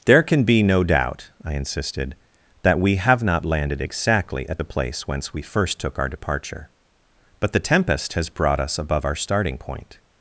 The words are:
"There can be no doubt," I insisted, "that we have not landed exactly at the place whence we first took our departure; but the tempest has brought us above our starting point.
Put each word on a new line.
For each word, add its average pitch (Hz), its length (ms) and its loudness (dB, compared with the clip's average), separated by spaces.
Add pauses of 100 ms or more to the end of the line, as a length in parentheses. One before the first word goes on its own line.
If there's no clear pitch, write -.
"There 139 160 8
can 147 220 2
be 113 180 4
no 95 200 4
doubt," 71 460 0 (160)
I 76 80 -4
insisted, 69 600 -6 (480)
"that 87 160 4
we 98 160 2
have 117 260 2
not 87 240 0
landed 73 380 -2
exactly 92 680 -2
at - 120 -6
the 80 140 -6
place - 360 -4
whence 69 260 -6
we 78 80 -6
first - 380 -2
took - 180 -6
our 67 100 -2
departure; - 640 -8 (720)
but 104 120 -2
the 101 80 0
tempest 147 540 0
has 82 160 -2
brought 71 300 0
us 69 180 -4
above 73 280 -2
our 71 100 -2
starting 95 420 -2
point. - 400 -14 (240)